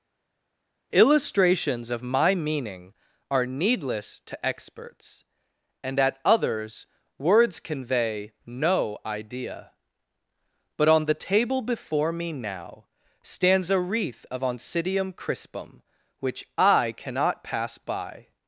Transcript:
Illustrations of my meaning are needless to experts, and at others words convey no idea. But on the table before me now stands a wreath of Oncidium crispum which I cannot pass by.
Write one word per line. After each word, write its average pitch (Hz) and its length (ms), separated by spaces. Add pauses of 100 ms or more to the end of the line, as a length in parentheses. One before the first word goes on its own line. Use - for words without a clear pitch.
(920)
Illustrations 175 960
of 117 120
my 135 340
meaning 123 580 (380)
are 131 140
needless 135 800
to - 180
experts, - 800 (580)
and 135 160
at 135 260
others 127 640 (320)
words 196 420
convey 117 720 (140)
no 127 580
idea. 107 680 (1040)
But 151 100
on 156 160
the 151 80
table 233 480
before 165 500
me 170 220
now 107 520 (360)
stands 185 480
a 190 100
wreath 180 520
of 127 100
Oncidium 170 720
crispum - 680 (380)
which - 360
I 160 400
cannot 139 460
pass 117 360
by. 101 500 (180)